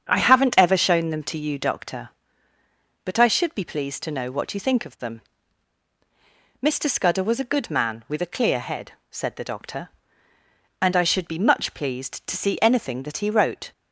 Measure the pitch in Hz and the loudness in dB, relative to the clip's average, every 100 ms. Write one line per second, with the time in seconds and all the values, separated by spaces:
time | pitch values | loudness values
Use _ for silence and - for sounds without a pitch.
0 | - 196 202 247 262 - 175 185 - 170 | 0 0 6 6 8 6 6 4 4 2
1 | 165 156 - 156 151 143 139 - - 123 | 2 -2 -4 -4 -2 -2 -2 -4 -8 -10
2 | 117 _ _ _ _ _ _ _ _ _ | -10 _ _ _ _ _ _ _ _ _
3 | - 208 240 - 339 - 175 156 139 - | -6 2 4 4 -2 -2 -6 -4 -4 -6
4 | - 143 123 135 - 196 - 254 - - | -6 -4 -4 -4 -4 -4 0 0 -2 -8
5 | 117 113 _ _ _ _ _ _ _ _ | -8 -8 _ _ _ _ _ _ _ _
6 | _ _ _ _ _ _ 277 - 302 - | _ _ _ _ _ _ -2 0 -4 0
7 | 185 175 185 233 254 285 226 139 117 113 | 0 0 -2 -2 -2 -4 -2 -2 -2 -4
8 | _ 147 175 - 220 127 113 135 107 - | _ -6 -4 0 0 0 -4 -8 -8 -20
9 | _ - 127 - 120 107 - 139 175 _ | _ -6 -6 -6 -8 -8 -8 -10 -10 _
10 | _ _ _ _ _ _ _ _ 185 180 | _ _ _ _ _ _ _ _ 2 2
11 | 170 196 170 165 220 - - - 139 127 | 2 -2 -2 0 2 2 -2 -4 -4 -4
12 | 135 - - - 202 196 226 247 - 123 | -8 -12 -10 -4 -2 2 2 2 0 -6
13 | 143 - 208 214 143 104 - _ _ | -6 -4 0 2 2 -2 -14 _ _